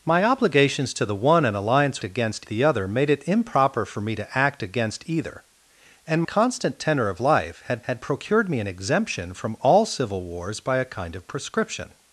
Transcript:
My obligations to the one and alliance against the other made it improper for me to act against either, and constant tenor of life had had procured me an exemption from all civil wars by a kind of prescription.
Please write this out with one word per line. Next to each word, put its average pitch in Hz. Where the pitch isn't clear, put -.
My 170
obligations 143
to 127
the 104
one 147
and 107
alliance 127
against 110
the 110
other 117
made 131
it 143
improper 135
for -
me 107
to 101
act 139
against 110
either, 165
and 160
constant 202
tenor 135
of 95
life 123
had 120
had 123
procured 202
me 131
an 101
exemption 98
from 110
all 190
civil 101
wars 87
by 131
a 131
kind 85
of 90
prescription. -